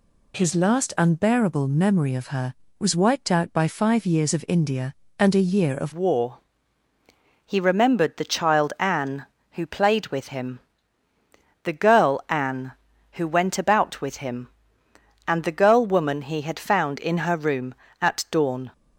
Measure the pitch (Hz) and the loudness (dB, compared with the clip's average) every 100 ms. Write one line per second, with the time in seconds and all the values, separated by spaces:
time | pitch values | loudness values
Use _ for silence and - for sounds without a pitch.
0 | _ _ _ - 175 170 185 247 - - | _ _ _ -2 0 2 2 2 -2 0
1 | 170 160 208 247 208 147 135 143 196 190 | 0 2 2 2 0 0 0 2 2 2
2 | 139 127 127 135 127 - - _ 196 170 | 0 -4 -6 -6 -6 -10 -20 _ -4 2
3 | 208 277 - 175 170 165 160 - 214 233 | 2 0 0 0 0 -2 -2 0 0 0
4 | 185 160 151 160 - 175 143 131 131 - | 0 0 0 -2 -2 0 0 -4 -8 -12
5 | - - 202 196 185 202 160 131 156 156 | -20 0 2 4 2 0 0 -2 -6 -2
6 | 185 131 120 - _ _ _ _ _ _ | 0 0 -2 -8 _ _ _ _ _ _
7 | _ _ _ _ _ 196 180 185 247 233 | _ _ _ _ _ 0 2 4 4 4
8 | 151 - 156 - 165 151 147 - 190 165 | 0 0 -6 -2 2 2 2 -2 -2 -2
9 | 139 139 - _ _ - 165 - 202 220 | -4 -8 -12 _ _ -10 -10 0 0 0
10 | - 139 - 139 127 127 _ _ _ _ | -4 -8 -8 -10 -10 -12 _ _ _ _
11 | _ _ _ _ _ _ - 156 214 226 | _ _ _ _ _ _ -10 0 4 6
12 | 151 139 - 156 135 131 131 - _ _ | 4 0 -2 -2 -2 -6 -10 -16 _ _
13 | _ - 165 175 185 190 185 214 - - | _ -8 -2 0 0 -2 2 2 2 -4
14 | 139 - 131 123 127 _ _ _ _ _ | -10 -8 -8 -8 -12 _ _ _ _ _
15 | _ _ - 165 170 156 202 233 226 185 | _ _ -4 -2 -2 2 4 6 4 0
16 | 147 143 139 160 147 156 - 196 151 143 | 0 -4 -6 -6 -6 -8 -2 0 0 -4
17 | 165 170 160 170 151 135 127 - _ _ | -4 -2 -2 -2 -2 -4 -6 -14 _ _
18 | 135 - - 165 139 127 127 _ _ | -4 -2 -4 0 0 -2 -10 _ _